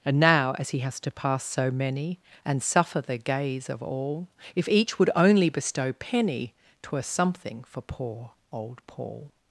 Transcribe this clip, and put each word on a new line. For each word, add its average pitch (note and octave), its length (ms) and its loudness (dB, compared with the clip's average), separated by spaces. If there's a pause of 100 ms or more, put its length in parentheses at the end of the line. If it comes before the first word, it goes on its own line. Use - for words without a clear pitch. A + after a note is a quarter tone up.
And C#3+ 160 2
now, D3+ 380 6
as C3+ 140 -6
he C#3 80 -2
has B2+ 220 -4
to C#3 100 -4
pass C3+ 320 -2
so C3 280 0
many, C3+ 480 -4 (260)
And C#3 180 0
suffer - 380 2
the B2+ 160 -4
gaze C3+ 520 -2
of A#2+ 140 -8
all, D3 460 -6 (260)
If F3 120 0
each - 320 2
would - 160 6
only F#3 340 6
bestow C3 440 -4
penny, D#3+ 600 -4 (280)
'Twere C#3 220 -6
something D3+ 600 -2
for - 180 -12
poor A#2 500 -10 (200)
old A#2 360 -10
Paul. A#2+ 440 -12 (180)